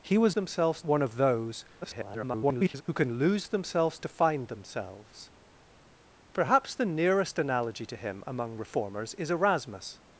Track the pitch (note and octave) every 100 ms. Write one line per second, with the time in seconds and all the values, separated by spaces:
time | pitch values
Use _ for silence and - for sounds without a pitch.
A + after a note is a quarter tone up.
0 | - G3+ A3+ F#3+ F#3 - E3 D#3 D#3+ D3
1 | C3+ A2+ C3+ A#2 A2+ A2+ - - - A#2
2 | G2 G#2+ B2+ A2 C#3 B2+ F#3+ C3+ - D3
3 | C3+ A#2+ D#3 G3+ - G#3 F3 E3+ E3 -
4 | D#3 - D#3+ D3+ A#2+ G#2 F#2+ A#2+ F#2 G2
5 | G#2+ - - - - - - - - -
6 | - - - - D3+ C4 - - A3 D#3
7 | F3 F#3+ F#3 - C#3+ B2+ A#2 G#2+ A2+ A2
8 | A2 F#2+ A#2 B2+ A#2 A2+ G#2+ C#3 G2+ G2+
9 | A2+ - D#3 E3+ G3+ F3 - G2 - -
10 | -